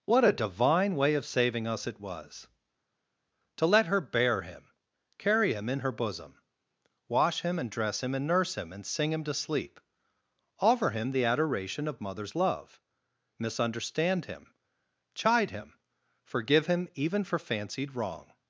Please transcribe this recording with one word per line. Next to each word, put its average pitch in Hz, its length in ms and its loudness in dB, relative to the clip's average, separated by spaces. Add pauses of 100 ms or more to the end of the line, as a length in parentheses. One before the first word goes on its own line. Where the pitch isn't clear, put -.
What 247 200 6
a 160 80 8
divine 127 600 2
way 143 180 4
of 147 120 -2
saving 117 420 0
us 113 180 -2
it 113 140 -6
was, 90 480 -10 (1080)
to - 80 2
let 202 220 4
her 190 140 0
bear 120 420 0
him, 80 280 -16 (460)
carry 208 380 2
him 104 120 -4
in 131 120 -2
her 127 120 -2
bosom, 95 520 -6 (640)
wash 147 320 2
him 175 180 -2
and 123 120 -4
dress 107 320 -2
him 127 120 -2
and 135 140 -2
nurse 175 280 0
him 87 180 -8
and 101 120 -12
sing 156 280 -2
him 156 100 -4
to 147 100 -4
sleep, - 460 -4 (800)
offer 226 300 4
him 113 220 -2
the 131 140 2
adoration 127 640 0
of - 140 -8
mother's 98 340 -8
love, 156 460 -2 (580)
misunderstand 120 840 -2
him, 76 280 -12 (640)
chide 226 360 2
him, 87 280 -12 (460)
forgive 139 420 2
him 175 280 0
even 165 280 0
for 175 160 -2
fancied 123 560 -4
wrong! 90 380 -4 (160)